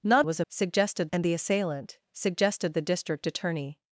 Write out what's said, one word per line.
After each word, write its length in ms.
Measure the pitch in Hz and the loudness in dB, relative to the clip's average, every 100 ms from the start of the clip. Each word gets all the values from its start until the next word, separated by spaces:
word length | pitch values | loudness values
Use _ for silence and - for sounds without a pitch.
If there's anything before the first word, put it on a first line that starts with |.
"Not 220 | 208 254 | 6 4
was 160 | 294 165 | 4 0
a 60 | 170 | -4
suggested 600 | - 185 196 202 - 156 | -2 0 2 0 0 -2
and 120 | 180 | 0
the 100 | 175 | 0
assailant," 640 | 170 - 202 185 139 - - _ | 0 0 0 0 -4 -8 -18 _
suggested 600 | - 196 175 202 - 175 | -4 -2 2 0 2 -2
the 80 | 160 | 0
District 440 | 151 - - 151 165 | 0 -2 -2 -4 -4
Attorney. 520 | - 175 165 139 147 _ | -4 -2 -2 -6 -10 _